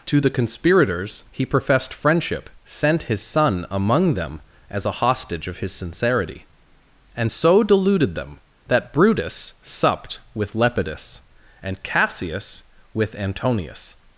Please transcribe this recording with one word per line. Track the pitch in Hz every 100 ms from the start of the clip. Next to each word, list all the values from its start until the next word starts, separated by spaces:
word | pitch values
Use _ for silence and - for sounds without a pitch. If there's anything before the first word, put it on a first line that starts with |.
To | - 143
the | 143
conspirators | - 117 - 165 190 117 87 101 - -
he | -
professed | 131 135 - 131 -
friendship, | - 147 165 - 71 - -
sent | - - 151 165
his | - 107
son | - 156 151 90 -
among | 98 101 135 185
them | 101 76 78 - - -
as | 101
a | 101
hostage | - 120 127 - 85 -
of | 87
his | 95
sincerity, | - 90 80 120 123 82 - - _ _ _ _ _ _
and | - 113
so | - 170 196
deluded | 214 196 190 196 120
them, | 78 69 76 _ _ -
that | 123 -
Brutus | 139 208 156 80 - - -
supped | - - 156 95 - - -
with | 110 101
Lepidus, | 110 123 - 80 78 - - _ - - -
and | 95 95
Cassius | - 165 214 - 87 90 - - - - _
with | 110 107
Antonius. | - 98 95 127 113 73 53 - - _